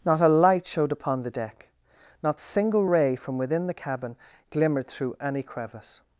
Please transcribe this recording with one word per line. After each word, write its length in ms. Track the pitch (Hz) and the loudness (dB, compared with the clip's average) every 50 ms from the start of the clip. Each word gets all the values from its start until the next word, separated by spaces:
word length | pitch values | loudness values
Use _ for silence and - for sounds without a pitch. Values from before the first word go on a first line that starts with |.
| _ | _
Not 180 | 180 156 156 | 2 2 4
a 60 | 170 | 6
light 380 | 160 156 160 170 185 190 180 175 | 6 6 8 6 6 4 4 0
showed 260 | - - 165 151 143 | -4 -2 -2 0 -2
upon 300 | 143 - - 143 135 131 | -2 -4 -2 -4 -4 -2
the 100 | 123 123 | -4 -6
deck. 380 | - 123 113 107 - _ - _ _ _ _ _ _ _ - - _ _ - | -6 -6 -8 -8 -10 _ -20 _ _ _ _ _ _ _ -20 -20 _ _ -4
Not 180 | 151 151 - | -4 -4 -2
single 460 | - - - 202 208 220 214 214 196 | -4 -2 0 0 0 2 2 2 2
ray 320 | 185 175 165 147 135 127 | 4 4 4 4 2 0
from 240 | 123 - - 131 131 | -2 -6 -8 -4 -4
within 280 | 131 131 156 165 180 | -2 -2 -2 -2 -2
the 80 | 180 175 | -4 -6
cabin 420 | - - 147 131 127 131 117 120 _ - - - _ _ _ | -8 -8 -8 -6 -6 -8 -10 -12 _ -20 -20 -20 _ _ _
glimmered 380 | - 151 156 156 147 135 127 - | -2 0 2 2 2 -2 -4 -6
through 280 | - - 139 127 - _ | -6 -4 -4 -4 -4 _
any 220 | 143 143 139 139 | -6 -6 -4 -6
crevice. 600 | 127 - - 127 117 110 - 110 - - - - _ _ _ | -8 -8 -10 -10 -10 -10 -14 -18 -18 -18 -20 -20 _ _ _